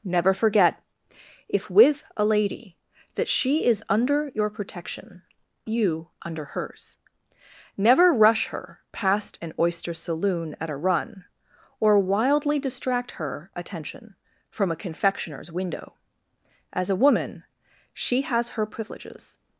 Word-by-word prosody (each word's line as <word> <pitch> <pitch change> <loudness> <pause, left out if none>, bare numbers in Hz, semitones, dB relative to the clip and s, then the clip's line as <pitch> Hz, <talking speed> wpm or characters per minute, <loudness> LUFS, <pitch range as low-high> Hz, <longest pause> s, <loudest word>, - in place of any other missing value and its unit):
Never 180 -1 +2
forget, 205 -2 +3 0.7
if - - -2
with 300 -9 +6
a 210 - +2
lady, 210 -2 0 0.4
that - - -1
she 280 +4 +2
is 225 -3 +3
under 285 +6 +2
your 210 0 0
protection, 195 -3 -8 0.5
you 180 -8 0
under 160 -3 -6
hers. - - -5 0.8
Never 260 - +6
rush 220 -2 +5
her - - -9
past 200 0 0
an 170 -1 -7
oyster 170 0 0
saloon 165 0 -2
at 160 - -4
a 145 - -3
run, 185 +5 -1 0.6
or 210 -1 +5
wildly 270 +10 +2
distract 255 -2 -1
her 155 +2 -7
attention 175 - -8 0.4
from 195 -4 -1
a 165 - -1
confectioner's 170 -3 -3
window. 180 +1 -5 0.8
As 185 -1 -2
a 195 - +2
woman, 280 +8 +2 0.5
she 250 +2 +1
has 235 -3 0
her 215 -1 -2
privileges. 220 +1 -8
200 Hz, 125 wpm, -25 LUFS, 175-235 Hz, 0.8 s, with